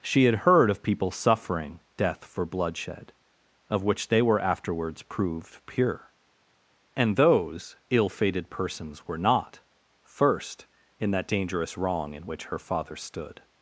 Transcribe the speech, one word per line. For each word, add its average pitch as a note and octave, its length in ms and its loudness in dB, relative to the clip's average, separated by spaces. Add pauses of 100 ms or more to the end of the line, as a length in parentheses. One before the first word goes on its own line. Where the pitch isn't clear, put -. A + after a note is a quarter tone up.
She - 240 4
had A#2 100 6
heard D3 340 6
of G2+ 140 -2
people G2 280 0
suffering E2 680 0 (180)
Death F2+ 280 -2
for - 200 -4
bloodshed E2+ 680 -6 (580)
of G2+ 120 0
which G2+ 260 0
they A2+ 120 4
were A2+ 180 4
afterwards F2 640 -4
proved - 640 -6
pure, - 480 -4 (800)
and A2+ 220 0
those G2 600 2 (120)
ill A2 200 2
fated F#2 420 -2
persons D#2+ 560 -8
were E2 100 -8
not, G2 440 0 (420)
first, - 640 -2 (320)
in G#2+ 120 -2
that F#2 160 -2
dangerous F#2 520 -4
wrong E2+ 340 -4
in D#2+ 140 -14
which D#2+ 180 -10
her D#2+ 140 -8
father D#2+ 360 -6
stood. - 460 -12 (220)